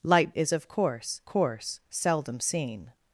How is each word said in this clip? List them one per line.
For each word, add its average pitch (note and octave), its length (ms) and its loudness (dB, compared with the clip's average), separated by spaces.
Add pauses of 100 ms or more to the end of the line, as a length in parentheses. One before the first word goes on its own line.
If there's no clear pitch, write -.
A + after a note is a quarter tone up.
Light E3 320 4
is D#3 160 0
of D#3+ 160 -2
course C#3 580 -2
course C3 640 -2
seldom D3+ 480 -2
seen. A#2+ 540 -4 (200)